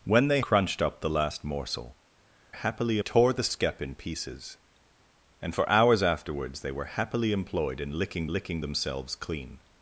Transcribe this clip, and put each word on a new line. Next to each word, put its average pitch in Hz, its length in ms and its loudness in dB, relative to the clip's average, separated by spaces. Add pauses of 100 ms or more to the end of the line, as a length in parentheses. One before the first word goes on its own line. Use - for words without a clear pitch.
When 120 240 4
they 143 140 4
crunched 98 400 2
up 76 200 0
the 80 80 -2
last 76 340 0
morsel 67 520 -6 (560)
happily 113 480 -2
tore 123 340 6
the 110 100 -2
skep - 380 -2
in 67 140 -6
pieces, - 640 -10 (840)
and 85 140 -4
for - 140 0
hours 110 340 6
afterwards 73 580 -2
they 69 100 -6
were 69 140 -6
happily 113 480 -2
employed 80 480 -2
in 71 160 -6
licking 85 340 -2
licking 85 300 -4
themselves 71 560 -6
clean. 67 420 -10 (240)